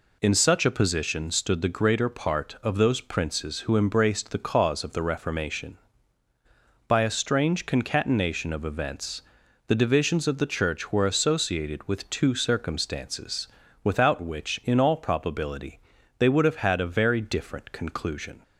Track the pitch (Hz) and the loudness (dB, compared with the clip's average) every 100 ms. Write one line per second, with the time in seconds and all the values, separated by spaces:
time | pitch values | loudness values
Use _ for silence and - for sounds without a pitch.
0 | _ _ 104 98 - 175 127 - 98 85 | _ _ 2 4 4 4 2 2 0 0
1 | 76 80 80 - - 87 92 - 107 113 | -4 -6 -4 -4 -2 0 0 0 2 2
2 | 120 - 87 76 - - 110 98 113 127 | -2 -2 -2 -2 -4 -6 -4 2 2 2
3 | - - 80 - 80 - - 110 104 113 | -4 -2 -2 -4 -6 -6 0 2 4 4
4 | 110 101 - 107 - 123 87 73 78 87 | 2 0 -6 -8 0 2 2 0 -6 -2
5 | 82 80 - 80 76 - 76 - _ _ | -2 -2 -4 -4 -4 -8 -10 -16 _ _
6 | _ _ _ _ _ _ _ _ _ 113 | _ _ _ _ _ _ _ _ _ 2
7 | 110 - - 139 151 180 - 127 - 147 | 2 -2 0 2 2 0 0 0 2 -2
8 | - 120 87 80 82 78 78 76 69 69 | 2 2 2 -2 -4 -4 -4 -4 -6 -6
9 | - - _ _ _ _ - 113 117 139 | -10 -12 _ _ _ _ 0 2 4 4
10 | 147 175 151 135 143 - 90 80 - 104 | 2 0 0 -2 -4 0 -2 -2 -2 2
11 | 98 - 151 160 - 82 76 76 - 98 | 2 2 0 0 -2 -4 -4 -8 -6 -6
12 | - - 139 123 - 117 - 78 - 71 | -6 0 0 2 0 0 -2 -4 -4 -6
13 | 65 - - - - _ _ _ 104 95 | -8 -10 -8 -10 -10 _ _ _ -2 4
14 | 131 - 85 78 - - - 123 139 160 | 2 2 -4 -8 -6 -6 0 4 4 2
15 | - 80 87 76 73 69 69 - _ _ | -2 -2 -2 -4 -6 -6 -10 -14 _ _
16 | _ _ 127 143 156 151 101 90 87 90 | _ _ 4 4 2 2 0 2 0 2
17 | 113 117 107 82 - - - - 82 - | 2 2 -2 -4 -4 -14 -14 -8 -8 -6
18 | 90 73 - 53 _ | -6 -6 -10 -16 _